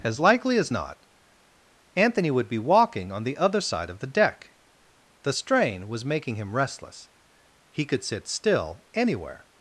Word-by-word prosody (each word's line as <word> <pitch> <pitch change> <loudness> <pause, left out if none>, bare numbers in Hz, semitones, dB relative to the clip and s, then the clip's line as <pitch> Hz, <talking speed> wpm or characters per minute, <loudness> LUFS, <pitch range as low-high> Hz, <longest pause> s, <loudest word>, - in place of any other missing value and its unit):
As 115 +1 -2
likely 235 +7 +5
as - - +1
not - - -6 0.9
Anthony 200 -5 +3
would 125 -3 0
be 115 -2 -3
walking 155 - +4
on 100 +3 -7
the 130 +4 -4
other 195 +5 +2
side 85 - -3
of 90 +2 -13
the 135 - -8
deck. 210 +11 +1 0.7
The - - -1
strain 110 - +1
was 115 +1 -7
making 150 -4 -3
him 105 0 -8
restless. 135 0 -4 0.6
He 150 - -3
could 140 -2 -3
sit - - -6
still - - -1
anywhere. - - -2
135 Hz, 160 wpm, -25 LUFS, -, 0.9 s, likely